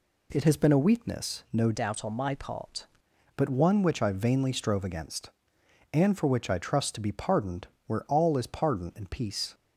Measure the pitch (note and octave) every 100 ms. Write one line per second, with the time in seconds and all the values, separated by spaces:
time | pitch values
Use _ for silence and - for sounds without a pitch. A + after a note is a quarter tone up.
0 | _ _ _ D3 D#3+ C#3+ D#3 C#3 D#3+ A#3
1 | - F2 - - _ A2+ A2+ A2 G#2+ G#2+
2 | A2 A2+ C3+ C#3 - - - - - _
3 | _ _ _ - C#3 B2+ E3 G#3 F#3 -
4 | G#2+ F#2+ A2+ C3+ C3 B2 - G2+ F#2+ F2
5 | - - - _ _ _ _ _ _ D3
6 | G3+ F#3+ D3 B2 - F2+ - C#3+ - -
7 | G#2 - - F#3+ G2+ F2 - _ - A2
8 | - C#3+ E3+ C#3 A#2+ - D#3+ G#2+ F2 -
9 | G2 - A2 - - - _